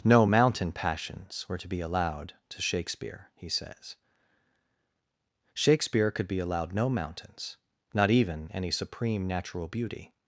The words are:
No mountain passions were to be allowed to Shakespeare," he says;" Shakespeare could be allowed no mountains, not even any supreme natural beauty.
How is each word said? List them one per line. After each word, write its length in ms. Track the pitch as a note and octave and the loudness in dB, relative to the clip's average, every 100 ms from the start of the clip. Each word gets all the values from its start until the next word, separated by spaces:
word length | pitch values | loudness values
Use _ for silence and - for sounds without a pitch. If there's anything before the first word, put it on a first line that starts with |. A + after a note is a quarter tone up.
No 220 | A2+ A#2+ | 8 8
mountain 480 | G#2 A2 B2 - F2+ | 8 6 4 2 -4
passions 720 | - F2 D#2+ - - G2 - - | -2 -4 -4 -8 -14 -14 -14 -8
were 80 | F2+ | -10
to 100 | F2+ | -6
be 140 | F2+ | -6
allowed 520 | E2 F2+ E2+ D2 E2 _ _ | -2 0 0 -4 -12 _ _
to 100 | - | -8
Shakespeare," 680 | - F2+ E2+ - - - - | -4 -4 -4 -8 -10 -12 -20
he 140 | _ E2+ | _ -8
says;" 480 | - - - - - _ _ _ _ _ _ _ _ _ _ _ _ _ _ _ | -6 -8 -16 -18 -20 _ _ _ _ _ _ _ _ _ _ _ _ _ _ _
Shakespeare 560 | - - D#3 - A#2 G#2+ | 0 4 4 4 2 2
could 200 | - F#2 | 0 -2
be 100 | F#2+ | -2
allowed 320 | F2 F2 E2 | -2 -2 -2
no 180 | G2 B2 | -2 -2
mountains, 680 | A#2 D2+ E2+ - - - - _ _ _ | -2 -4 -10 -18 -14 -16 -16 _ _ _
not 160 | G#2 G2+ | 2 4
even 400 | A#2+ G2 D#2 D#2+ | 4 4 -2 -6
any 180 | F#2 F2+ | -6 -4
supreme 560 | - F#2 - A#2 G#2 F#2 | -4 -6 -4 -2 -2 -2
natural 400 | F2+ - F2 E2 | -2 -4 -8 -6
beauty. 460 | A2+ A2+ - - _ | -6 -6 -8 -14 _